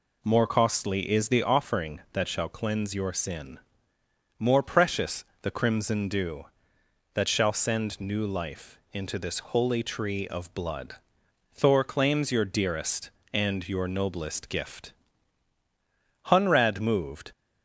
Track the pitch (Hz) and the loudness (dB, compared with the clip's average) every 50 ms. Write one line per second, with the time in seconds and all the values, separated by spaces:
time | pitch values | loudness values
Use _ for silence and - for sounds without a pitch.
0 | _ _ _ _ _ 107 110 117 117 - - 123 113 110 - - - 101 95 98 | _ _ _ _ _ 4 6 6 4 4 4 4 4 4 2 -2 -2 -2 -2 -2
1 | 90 - 104 107 107 - 123 120 - 104 123 143 - - 120 95 80 78 73 - | 0 2 2 2 2 2 2 2 4 4 2 2 2 0 -4 -4 -2 -6 -8 -12
2 | - _ - 101 90 - - - 85 82 - - 113 107 107 107 107 101 98 98 | -16 _ -4 -4 -4 -2 -2 -4 -4 -4 -6 -6 -4 -2 -2 -2 -2 -4 -4 -4
3 | 95 95 90 - - 98 87 80 69 - - - _ _ _ _ _ _ _ _ | -4 -4 -4 -4 -4 -4 -6 -8 -8 -12 -16 -18 _ _ _ _ _ _ _ _
4 | _ _ _ _ _ _ _ _ 110 120 131 139 135 - - 175 175 165 - - | _ _ _ _ _ _ _ _ 2 4 4 4 4 4 4 4 4 4 2 -2
5 | 95 - - - - _ _ _ - 98 - - 127 120 110 110 101 - 110 104 | -2 -2 -4 -10 -10 _ _ _ -6 -6 -2 0 0 0 2 0 0 -2 -2 -2
6 | 101 95 95 98 92 85 78 71 - - _ _ _ _ _ _ _ _ _ _ | -2 -2 -2 -2 -2 -2 -6 -8 -12 -16 _ _ _ _ _ _ _ _ _ _
7 | _ _ _ 107 98 - - - 113 107 104 - - 120 113 110 110 104 - - | _ _ _ -2 0 0 2 2 2 2 2 0 0 0 0 0 -2 -4 -6 -6
8 | 98 95 104 107 107 101 98 90 85 76 65 - - - - _ _ _ - 101 | -6 -4 -2 -2 -2 -2 -2 -4 -4 -6 -8 -12 -16 -20 -20 _ _ _ -8 -8
9 | 98 90 - 95 92 87 - - - - - 120 123 127 123 117 113 - - - | -6 -4 -6 -4 -4 -4 -6 -6 -8 -2 0 0 2 2 0 -2 -2 -4 -6 -4
10 | 110 101 101 98 98 - - 90 90 - _ - 87 82 78 73 73 80 - - | -4 -4 -4 -4 -4 -6 -6 -8 -8 -6 _ -6 -4 -4 -6 -6 -8 -12 -16 -20
11 | _ _ _ _ _ _ _ _ _ _ _ - - 143 139 135 131 - - 143 | _ _ _ _ _ _ _ _ _ _ _ 2 4 4 6 4 2 0 0 0
12 | 135 139 147 147 147 131 127 113 107 101 - 110 98 90 82 78 - - - - | 2 2 2 0 0 0 0 0 0 0 0 0 0 0 -2 -2 -4 -4 -4 -6
13 | - - _ _ _ _ - 104 104 101 98 95 87 - 98 92 92 90 92 98 | -8 -12 _ _ _ _ -4 -2 0 0 -2 -2 -4 -4 -2 -2 -2 -2 0 0
14 | 98 98 87 87 78 78 - - - - - 82 69 - - - - - _ _ | 0 0 -2 -4 -6 -6 -6 -8 -8 -4 -4 -4 -4 -4 -12 -16 -18 -18 _ _
15 | _ _ _ _ _ _ _ _ _ _ _ _ _ _ _ _ _ _ _ _ | _ _ _ _ _ _ _ _ _ _ _ _ _ _ _ _ _ _ _ _
16 | _ _ _ _ _ - 180 185 202 196 165 131 120 110 98 95 107 113 113 95 | _ _ _ _ _ 4 4 4 6 4 4 6 4 4 2 0 0 0 0 0
17 | 80 69 73 - - - - _ _ _ _ _ | -2 -4 -10 -12 -14 -18 -18 _ _ _ _ _